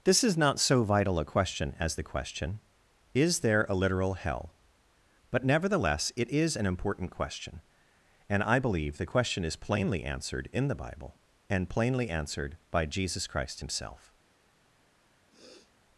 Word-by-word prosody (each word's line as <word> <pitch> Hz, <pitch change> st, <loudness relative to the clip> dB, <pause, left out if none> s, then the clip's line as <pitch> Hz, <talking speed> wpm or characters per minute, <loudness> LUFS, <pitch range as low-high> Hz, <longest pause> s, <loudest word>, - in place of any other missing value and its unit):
This 190 Hz, +3 st, +7 dB
is 220 Hz, -7 st, +4 dB
not 145 Hz, -4 st, +4 dB
so 135 Hz, -4 st, +6 dB
vital 100 Hz, -5 st, +3 dB
a 75 Hz, -, -2 dB
question -, -, -1 dB
as -, -, -1 dB
the -, -, -6 dB
question, 90 Hz, +8 st, -6 dB, 0.5 s
is 165 Hz, +6 st, +4 dB
there 110 Hz, -1 st, +4 dB
a 100 Hz, -, 0 dB
literal 95 Hz, 0 st, +1 dB
hell, 90 Hz, -, -6 dB, 0.8 s
but 125 Hz, +2 st, 0 dB
nevertheless 155 Hz, -, +3 dB
it 120 Hz, -1 st, -1 dB
is 155 Hz, +2 st, +2 dB
an 105 Hz, -1 st, -2 dB
important 90 Hz, -1 st, -3 dB
question, -, -, -7 dB, 0.7 s
and 100 Hz, +1 st, +2 dB
I 115 Hz, +5 st, +4 dB
believe 80 Hz, -, -1 dB
the -, -, -4 dB
question 115 Hz, -7 st, +1 dB
is 80 Hz, +1 st, -3 dB
plainly 100 Hz, +2 st, -1 dB
answered -, -, -5 dB
in 130 Hz, +4 st, +1 dB
the 130 Hz, -, -4 dB
Bible, -, -, -14 dB, 0.3 s
and 90 Hz, -3 st, 0 dB
plainly 120 Hz, +3 st, +1 dB
answered 75 Hz, -1 st, -5 dB, 0.2 s
by 85 Hz, -2 st, +2 dB
Jesus 95 Hz, +4 st, -2 dB
Christ -, -, -5 dB
Himself. -, -, -7 dB
105 Hz, 150 wpm, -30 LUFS, 90-130 Hz, 0.8 s, This